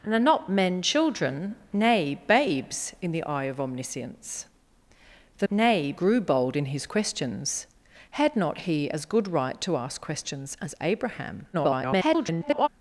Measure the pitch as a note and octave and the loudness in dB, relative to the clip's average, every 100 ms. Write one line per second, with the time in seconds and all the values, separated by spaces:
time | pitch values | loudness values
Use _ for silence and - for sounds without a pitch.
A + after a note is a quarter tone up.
0 | G#3+ A3+ C4 D#4 - G3 F#3 F3+ F3 D4 | 0 4 4 4 2 2 2 2 0 2
1 | D#4+ - C#3+ C#3+ G3 - - G3+ A3+ A3+ | 2 0 -2 -2 -8 -10 -4 2 4 4
2 | C#3+ C#3+ - A#3 C#4 C#3 G#2+ - - - | 2 -4 4 4 4 -2 -4 -8 -8 -6
3 | F3 E3 - C#3+ C3+ C3+ C3+ B2+ B2 C3+ | -4 -4 -2 -2 -4 -4 -4 -4 -8 -8
4 | B2 D2 - - - _ _ _ _ _ | -10 -12 -12 -12 -12 _ _ _ _ _
5 | - - _ - G3+ G3+ A#3 G#3 C#3+ - | -20 -20 _ -4 -2 2 4 4 0 0
6 | F#3 A#3+ E3+ C3+ B2+ C#3+ C#3 C#3 - G#3+ | 2 4 4 4 4 0 -2 -4 -2 -2
7 | G#3 - C3+ G#2+ C#3 - - _ _ - | -2 -4 -4 -4 -6 -6 -10 _ _ -20
8 | - - D4 A3 D#3+ - F3 D#3 C#3+ D#3 | -12 0 0 2 0 -2 -2 0 0 -4
9 | D3 A3 G3 E3 C3 C3+ - D3+ B2+ - | 0 0 0 -2 -2 -4 -4 -2 -4 -8
10 | - D3 - C#3 C3+ - D3+ - D#3+ A3 | -8 -6 -6 -10 -10 -10 -10 -4 -2 -2
11 | A#3+ - - F2 - F3 C#3+ C3 C3 F#3 | -4 -6 -10 -12 -6 0 2 2 2 2
12 | D4+ D#4+ A3 E3 E3+ D4 D4 _ | 2 2 0 -4 0 0 0 _